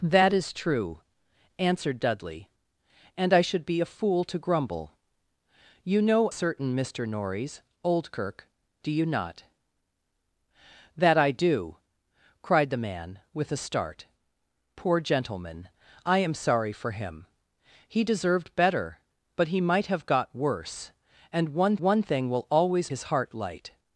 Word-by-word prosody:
"That 190 Hz, +3 st, +6 dB
is 190 Hz, -5 st, +1 dB
true," 105 Hz, -, -2 dB, 0.6 s
answered 180 Hz, -8 st, 0 dB
Dudley; 95 Hz, -9 st, -3 dB, 0.7 s
"and 185 Hz, +1 st, 0 dB
I 175 Hz, -, +10 dB
should 180 Hz, -3 st, -2 dB
be 170 Hz, -1 st, 0 dB
a 170 Hz, -, +2 dB
fool 180 Hz, -1 st, 0 dB
to 180 Hz, 0 st, -6 dB
grumble. 130 Hz, -, -2 dB, 0.9 s
You 200 Hz, +3 st, +2 dB
know 220 Hz, 0 st, +4 dB
certain 140 Hz, -8 st, -2 dB
Mister 125 Hz, -2 st, -3 dB
Norries, 105 Hz, +5 st, -6 dB, 0.2 s
Oldkirk, 170 Hz, -1 st, -3 dB, 0.4 s
do 150 Hz, -, -4 dB
you 160 Hz, +2 st, +1 dB
not?" 110 Hz, -, -4 dB, 1.5 s
"That 165 Hz, -1 st, +6 dB
I 145 Hz, -3 st, +6 dB
do," 140 Hz, -, 0 dB, 0.6 s
cried 145 Hz, -3 st, +4 dB
the 135 Hz, -, -2 dB
man, 95 Hz, -3 st, -8 dB
with 150 Hz, -1 st, -4 dB
a 140 Hz, -, -3 dB
start. -, -, -5 dB, 0.7 s
"Poor 170 Hz, -2 st, +1 dB
gentleman, 95 Hz, -, -3 dB, 0.4 s
I 185 Hz, +2 st, +4 dB
am 170 Hz, -5 st, +1 dB
sorry 110 Hz, -5 st, +1 dB
for 120 Hz, +3 st, -6 dB
him! 95 Hz, -6 st, -10 dB, 0.6 s
He 225 Hz, +1 st, +1 dB
deserved 185 Hz, -6 st, 0 dB
better, 175 Hz, -, +2 dB, 0.4 s
but 175 Hz, -2 st, +2 dB
he 190 Hz, +1 st, 0 dB
might 180 Hz, +3 st, +3 dB
have 185 Hz, -6 st, -2 dB
got 130 Hz, -3 st, +1 dB
worse; 125 Hz, -, -4 dB, 0.4 s
and 165 Hz, -3 st, -1 dB
one 195 Hz, +4 st, +3 dB
one 200 Hz, +4 st, +4 dB
thing 135 Hz, -10 st, -1 dB
will 125 Hz, -1 st, -2 dB
always 175 Hz, +1 st, +3 dB
his 135 Hz, -4 st, -6 dB
heart -, -, -1 dB
light. -, -, -9 dB
155 Hz, 140 wpm, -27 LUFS, 115-180 Hz, 1.5 s, I